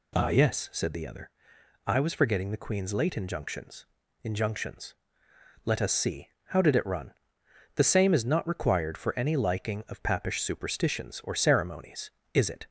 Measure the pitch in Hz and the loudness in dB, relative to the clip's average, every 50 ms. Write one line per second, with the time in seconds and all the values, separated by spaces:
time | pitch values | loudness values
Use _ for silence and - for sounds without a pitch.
0 | _ _ - - 76 73 85 117 151 139 - - - - - - - 80 76 85 | _ _ 0 0 0 4 4 4 4 4 2 -4 -8 -8 -6 -4 -4 -4 -4 -6
1 | 78 62 50 - - - _ _ _ _ - - _ _ _ _ _ - 101 131 | -8 -8 -10 -12 -16 -16 _ _ _ _ -20 -20 _ _ _ _ _ 0 0 2
2 | 143 165 - - 135 110 107 90 95 98 107 - - - 110 101 92 92 101 107 | 0 0 2 2 4 4 4 0 0 -2 -4 -6 -4 -4 -4 -2 -2 0 0 0
3 | 143 185 - 113 92 90 92 78 73 - - - - - - - - _ _ _ | 0 0 0 -2 -4 -4 -4 -6 -6 -6 -10 -10 -10 -12 -18 -20 -20 _ _ _
4 | _ _ _ _ - 110 107 104 107 107 110 - - 67 - - - - - _ | _ _ _ _ -6 -4 0 0 0 0 0 -4 -6 -8 -8 -12 -16 -16 -16 _
5 | _ _ _ _ _ _ _ - - - _ - _ 113 113 - 107 95 - - | _ _ _ _ _ _ _ -20 -20 -20 _ -8 _ -2 0 2 2 0 0 0
6 | - 104 78 69 - _ _ _ _ - - 190 180 160 131 - - 98 92 82 | 0 -2 -4 -4 -12 _ _ _ _ -2 0 4 4 6 4 4 0 0 -4 -4
7 | 65 - _ _ _ _ _ _ _ _ _ - - _ _ - - - - 185 | -6 -10 _ _ _ _ _ _ _ _ _ -20 -20 _ _ 2 2 4 6 6
8 | 190 196 185 127 107 120 147 165 - - 170 - - 123 98 87 80 78 80 - | 6 6 4 2 2 2 0 0 0 -2 -6 0 2 2 2 2 0 -2 -6 -4
9 | - 113 - - 123 147 160 143 110 92 92 95 _ - 101 104 - - 98 - | -4 -4 -2 0 -2 0 0 2 2 2 0 0 _ -6 -6 -6 -8 -10 -12 -6
10 | _ - 98 - - 113 - - - - 85 - - 85 - - - 151 - - | _ -2 -2 0 -2 -4 -4 -4 -4 -4 -4 -4 -4 -6 -2 0 0 0 0 -4
11 | - 60 - - - - 95 - - 156 139 107 85 90 82 - - - - - | -8 -10 -12 -10 -8 -6 -2 2 4 4 4 4 2 -2 -8 -10 -14 -14 -14 -14
12 | - - _ _ _ _ _ 143 110 98 - - - - | -14 -14 _ _ _ _ _ 0 0 0 -4 -10 -12 -16